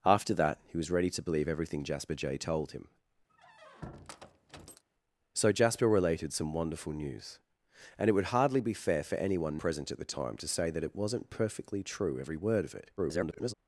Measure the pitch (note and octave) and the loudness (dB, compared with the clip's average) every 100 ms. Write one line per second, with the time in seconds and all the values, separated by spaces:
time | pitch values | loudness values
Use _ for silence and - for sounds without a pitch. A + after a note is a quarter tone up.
0 | F#2 G2+ - F2 D2+ - - E2+ D#2 F2 | 8 6 6 4 4 2 -6 -4 2 2
1 | F2+ - F2 D#2+ D2+ D#2 D#2+ D2 C#2+ D2 | 2 0 0 0 0 -2 -2 -4 -4 -6
2 | - D#2 D2 C#2 - D#2+ D2 - G1+ _ | -4 -4 -2 -4 -2 -2 -2 -8 -16 _
3 | _ _ _ _ - A5 D5+ - - - | _ _ _ _ -20 -20 -20 -16 -14 -14
4 | - - - _ _ - - - _ _ | -18 -20 -20 _ _ -20 -20 -20 _ _
5 | _ _ _ - G#2+ G2+ A#2 - A#2 G#2 | _ _ _ 2 2 6 4 4 4 6
6 | F2 E2 D2+ - D#2+ D#2+ E2 D#2+ E2 D2+ | 4 0 -4 -4 -2 -2 -4 -4 -6 -6
7 | D2 A1 - - _ _ _ - - - | -6 -8 -14 -18 _ _ _ -20 -20 0
8 | G#2 G2+ F2+ B2 C#3 C3 A2+ G2+ - D#2+ | 4 4 4 4 4 2 0 -2 0 0
9 | D2 E2+ F#2+ F#2 D#2 D2+ F2 D2 C#2+ - | 0 -2 0 0 0 0 -2 -2 -6 -8
10 | - - B1+ G#1 D2+ - E2+ D#2+ D#2 - | -8 -6 -6 -6 -4 -2 0 -2 -4 -4
11 | G#2+ A#2 - - A2 - - G2+ G2 - | -2 -4 -6 -2 -2 -2 -6 -6 -6 -2
12 | F#2 C2 C2+ D#2 G2+ A2 D#2 - - - | -2 -2 -6 -4 0 0 0 -8 -14 -4
13 | D#2+ E2 E2 - B2 G#2+ | -2 0 -2 -2 -6 -6